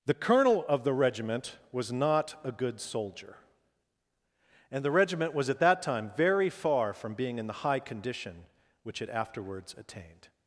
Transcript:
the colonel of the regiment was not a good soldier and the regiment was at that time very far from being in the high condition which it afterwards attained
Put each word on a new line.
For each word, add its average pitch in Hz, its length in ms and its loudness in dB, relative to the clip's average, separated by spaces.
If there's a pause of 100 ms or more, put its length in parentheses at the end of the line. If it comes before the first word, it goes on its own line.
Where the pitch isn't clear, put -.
the 143 100 2
colonel 240 520 4
of 139 160 2
the 139 100 2
regiment 120 640 0 (120)
was 120 200 -4
not 151 520 0
a 135 80 -4
good 120 300 -4
soldier - 560 -8 (1300)
and 135 120 -4
the 143 80 2
regiment 165 420 2
was 139 160 0
at 131 100 0
that 180 220 6
time 110 340 -2
very 190 340 4
far 127 420 0
from 110 220 -10
being 123 240 -4
in 110 100 -6
the 110 60 -8
high 135 280 -2
condition 104 640 -10 (360)
which - 200 -10
it 110 80 -8
afterwards 98 680 -6
attained 85 520 -18 (180)